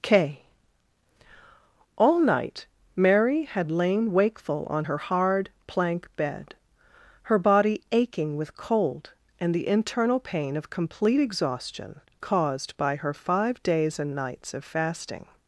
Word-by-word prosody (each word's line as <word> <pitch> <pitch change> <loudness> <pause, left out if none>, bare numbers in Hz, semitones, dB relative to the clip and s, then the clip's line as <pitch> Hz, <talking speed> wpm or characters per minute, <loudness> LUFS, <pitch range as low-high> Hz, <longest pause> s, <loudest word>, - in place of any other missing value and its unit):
k 165 - +3 1.5
All 330 +3 +6
night 330 - +1 0.3
Mary 210 +11 +5
had 185 - -4
lain 190 +6 +1
wakeful 190 -6 +1
on 155 0 -2
her 145 -1 -3
hard, 190 +4 0 0.2
plank 175 -1 -2
bed, 150 -3 -5 0.7
her 220 - +3
body 205 +2 +4
aching 195 -11 0
with 155 0 -7
cold 215 -8 -1 0.3
and 170 -1 0
the 170 - -2
internal 230 +4 +2
pain 150 - -4
of 155 - -8
complete 210 - 0
exhaustion 165 - -3 0.2
caused 145 -8 -1
by 140 0 0
her 145 0 -4
five 205 +11 -1
days 155 -3 0
and 145 -1 -4
nights 130 -2 -7
of 135 - -9
fasting. 160 +1 -5
180 Hz, 130 wpm, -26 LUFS, 155-210 Hz, 1.5 s, All